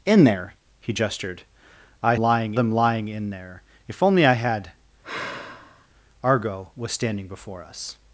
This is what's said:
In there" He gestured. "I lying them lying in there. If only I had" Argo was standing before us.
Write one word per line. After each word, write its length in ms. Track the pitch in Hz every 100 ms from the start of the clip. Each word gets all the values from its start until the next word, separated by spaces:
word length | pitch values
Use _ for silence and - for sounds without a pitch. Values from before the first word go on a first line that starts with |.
In 180 | - 214
there" 320 | 135 95 92 - _ _
He 140 | -
gestured. 520 | 110 104 - 98 90 - _ - - - _
"I 140 | 113 120
lying 360 | 113 117 110 107
them 160 | 117
lying 360 | 113 117 113 107
in 220 | 107 104
there. 320 | 98 92 90 _ _ -
If 140 | -
only 240 | 190 185 143
I 80 |
had" 380 | 120 120 110 95 _ _ _ - - - - - - - _ _ _ _ _
Argo 480 | 123 135 104 95 92 -
was 160 | 117
standing 340 | - 117 104 95
before 380 | 95 - 92
us. 320 | 80 - - - _